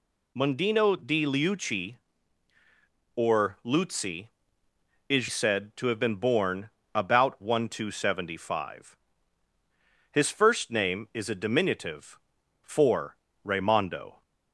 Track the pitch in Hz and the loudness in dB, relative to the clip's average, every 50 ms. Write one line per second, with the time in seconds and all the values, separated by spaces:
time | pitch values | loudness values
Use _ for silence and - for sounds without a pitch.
0 | _ _ _ _ _ _ _ 123 139 143 135 123 180 208 214 220 214 208 190 - | _ _ _ _ _ _ _ 0 0 0 0 0 0 0 2 4 4 4 2 0
1 | 156 120 151 160 151 143 135 139 147 180 208 190 - - 117 98 87 101 123 _ | -2 -2 -2 0 0 0 0 0 0 0 -2 -2 -4 -6 -4 -6 -6 -8 -12 _
2 | _ _ _ _ _ _ _ _ _ _ _ _ _ _ _ _ _ _ _ _ | _ _ _ _ _ _ _ _ _ _ _ _ _ _ _ _ _ _ _ _
3 | _ _ _ - 117 113 110 107 104 95 95 _ _ 117 131 165 185 175 - - | _ _ _ 0 2 4 4 4 4 0 -2 _ _ -2 0 0 0 -2 -6 -8
4 | - 98 82 82 95 _ _ _ _ _ _ _ _ _ _ _ _ _ _ _ | -6 -6 -8 -10 -14 _ _ _ _ _ _ _ _ _ _ _ _ _ _ _
5 | _ _ 139 135 117 - - - - 110 101 101 101 107 _ - 123 123 117 107 | _ _ 0 0 0 -2 -6 0 0 2 2 0 -2 -8 _ -4 -4 -4 -2 0
6 | 123 117 107 92 117 127 123 110 98 92 92 95 104 - _ _ _ _ _ 107 | -2 -2 -2 -2 0 2 2 2 2 0 -2 -4 -10 -14 _ _ _ _ _ -4
7 | 98 90 120 123 131 135 - _ 98 104 117 113 117 107 - - 110 104 - - | 0 4 4 4 4 4 0 _ -4 -2 0 0 0 -4 -6 -6 -6 -6 -6 -2
8 | - 101 92 92 90 82 82 80 - - 90 78 71 60 55 - - - - _ | -2 -2 -2 -2 -6 -8 -10 -14 -8 -6 -6 -6 -6 -8 -14 -18 -20 -20 -20 _
9 | _ _ _ _ _ _ _ _ _ _ _ _ _ _ _ _ _ _ _ _ | _ _ _ _ _ _ _ _ _ _ _ _ _ _ _ _ _ _ _ _
10 | _ _ - 147 143 - - - 208 220 233 - - _ 120 110 101 92 90 101 | _ _ 0 0 0 0 0 4 4 4 4 2 -6 _ -2 0 0 0 -2 -4
11 | 113 _ _ 117 101 120 107 90 101 107 117 151 190 165 110 - - 87 78 73 | -8 _ _ -8 -6 -6 -6 -4 -2 0 0 2 2 0 -2 -4 -6 -12 -12 -12
12 | - - - _ _ _ _ _ _ _ _ _ _ - - - 147 123 101 82 | -16 -20 -20 _ _ _ _ _ _ _ _ _ _ -6 2 4 4 4 4 2
13 | 71 73 - _ _ _ _ _ _ 98 98 98 95 104 110 107 98 87 80 71 | -2 -8 -14 _ _ _ _ _ _ -4 -4 -2 2 4 2 2 2 0 -8 -10
14 | - 50 - _ _ _ _ _ _ _ | -12 -14 -20 _ _ _ _ _ _ _